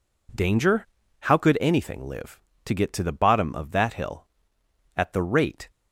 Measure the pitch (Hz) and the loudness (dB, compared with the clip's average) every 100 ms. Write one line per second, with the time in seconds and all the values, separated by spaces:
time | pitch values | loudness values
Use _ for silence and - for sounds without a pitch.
0 | _ _ - 113 90 107 170 214 - _ | _ _ -14 -2 0 2 2 0 -4 _
1 | _ _ - 143 160 - 147 170 - - | _ _ 2 4 4 2 2 0 -2 -12
2 | 67 64 - - _ _ - 95 101 - | -10 -10 -12 -20 _ _ -6 -2 -2 -2
3 | 85 73 98 113 82 65 73 95 117 - | -4 2 2 4 0 -4 -4 -2 -2 -4
4 | - - _ _ _ _ _ _ _ - | -8 -10 _ _ _ _ _ _ _ -4
5 | 87 98 87 135 113 - - _ _ | -2 -2 0 0 0 -4 -20 _ _